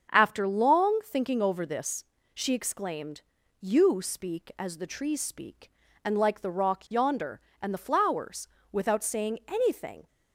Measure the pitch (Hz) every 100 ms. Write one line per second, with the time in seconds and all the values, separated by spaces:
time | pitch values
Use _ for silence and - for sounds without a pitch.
0 | - 208 214 214 196 196 254 330 403 440
1 | - 277 247 196 202 180 160 139 - -
2 | _ _ _ - - 254 - - 196 156
3 | 147 147 _ _ _ _ 185 247 381 190
4 | - - 185 170 - - 190 165 180 -
5 | 285 294 - - 113 _ - _ _ _
6 | 214 208 214 208 196 175 190 190 - 226
7 | 269 269 143 - _ _ 196 190 - 320
8 | 415 190 - - - _ _ 202 196 214
9 | - 220 214 226 - 427 494 - - 90
10 | 76 _ _